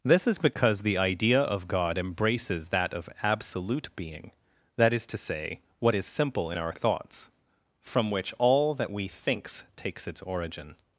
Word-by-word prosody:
This 170 +8 +6
is 230 -5 +2
because 110 - +3
the 105 -2 +1
idea 95 +7 +4
of 100 -10 -1
God 90 -2 0
embraces 95 -1 -1
that - - +1
of - - -7
absolute 115 +11 -1
being, 80 -4 -10 0.4
that 115 0 +6
is 115 -1 0
to - - -5
say, 75 - -4 0.2
what 115 -1 +3
is 95 -2 0
simple 140 - -1
in 85 - -4
our 80 -1 -3
thoughts, - - -3 0.5
from 115 -5 0
which 95 -2 -2
all 140 +5 +5
that 125 - -3
we 100 -1 -4
thinks 95 0 -4
takes - - -7
its - - -10
origin. 85 -5 -7
100 Hz, 170 wpm, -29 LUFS, 90-120 Hz, 0.5 s, This